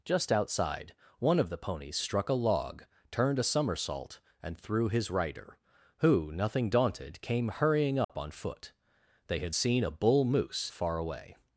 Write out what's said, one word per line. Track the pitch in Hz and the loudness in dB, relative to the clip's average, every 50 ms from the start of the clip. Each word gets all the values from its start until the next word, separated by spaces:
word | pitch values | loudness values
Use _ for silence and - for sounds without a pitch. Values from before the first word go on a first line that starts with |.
| _ | _
Just | - 175 175 - - | -2 -2 -2 2 2
outside, | 120 104 104 - - - 90 78 76 76 78 85 - _ - - _ _ | 2 0 2 0 0 -2 0 -2 -2 -6 -10 -14 -18 _ -20 -20 _ _
one | 117 143 175 175 | 2 2 4 4
of | 117 85 | 2 0
the | 87 - | -2 -6
ponies | - - 90 76 71 69 71 | -4 -6 -6 -6 -6 -8 -6
struck | - - - - 101 101 | -6 -6 0 -2 -2 0
a | - 135 | 0 -2
log, | 127 117 113 101 73 65 - - - - _ _ _ _ _ | 2 2 2 2 2 0 -6 -10 -14 -18 _ _ _ _ _
turned | - - 123 139 143 | 0 2 2 2 2
a | 127 123 | 0 0
somersault, | - - - 151 113 82 - - - 73 67 65 - - - _ _ _ _ | 2 2 2 2 0 -2 -2 -4 -6 -6 -6 -8 -12 -16 -20 _ _ _ _
and | - 80 82 | -10 -10 -10
threw | - - - 107 113 117 107 | -10 -6 -2 0 2 2 2
his | 101 117 104 90 | 0 0 -2 0
rider, | 90 92 85 78 - 55 - - - _ _ _ _ _ _ _ _ | 0 0 0 -2 -4 -10 -16 -18 -20 _ _ _ _ _ _ _ _
who, | _ - 165 143 90 78 76 | _ 4 4 4 4 2 -2
nothing | 78 87 101 107 - 135 120 101 | -2 0 -2 0 0 0 0 4
daunted, | 95 120 127 117 - - - 71 - - | 4 4 4 2 0 -4 -12 -14 -14 -14
came | - - 120 120 120 110 | -4 -2 -2 0 0 -2
hurrying | - - 151 156 151 151 147 139 135 135 | -2 0 0 2 2 2 2 0 2 0
up | 117 95 - | -2 -2 -2
on | - 73 78 | -8 -8 -8
foot. | - - - 92 - - - - _ _ _ _ _ _ _ _ _ _ _ | -10 -6 -6 -6 -6 -6 -14 -20 _ _ _ _ _ _ _ _ _ _ _
They | - 87 80 | -4 -4 -2
had | 80 87 | -2 -2
seen | 82 - - 120 120 127 | -2 0 2 2 2 2
a | 113 78 | 2 0
bull | 73 - 104 110 131 143 135 | -2 2 4 6 6 6 4
moose | 120 135 127 - - - - - - | 4 2 2 0 0 -6 -8 -8 -8
far | - - 90 85 82 | -6 -2 -2 -2 0
away. | 82 82 82 73 53 50 - - _ _ _ _ | -2 -2 -4 -6 -8 -12 -18 -20 _ _ _ _